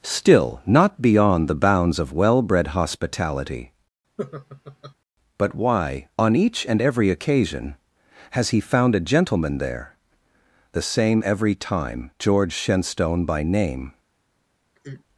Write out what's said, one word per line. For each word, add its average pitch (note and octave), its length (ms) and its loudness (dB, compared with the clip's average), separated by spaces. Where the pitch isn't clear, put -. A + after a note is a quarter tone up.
Still, D2+ 600 2
not A2 360 2
beyond G#2 460 4
the E2+ 80 0
bounds F2 440 2
of D#2+ 140 -6
well A2 300 2
bred F2+ 260 0
hospitality. D2+ 1040 -6
But G2+ 180 -2
why E2+ 520 -2
on A2 180 2
each A3 300 0
and A2 160 0
every A#2 300 2
occasion D2+ 640 -2
has B2 180 -2
he G#2+ 120 0
found B2 340 2
a F#2 60 0
gentleman E2 580 0
there B1 360 -8
the E2+ 80 -2
same A2 420 0
every G#2 300 0
time B1 640 -6
George G2+ 360 2
Shenstone F2 720 -2
by D#2 160 -2
name? D#2 520 -2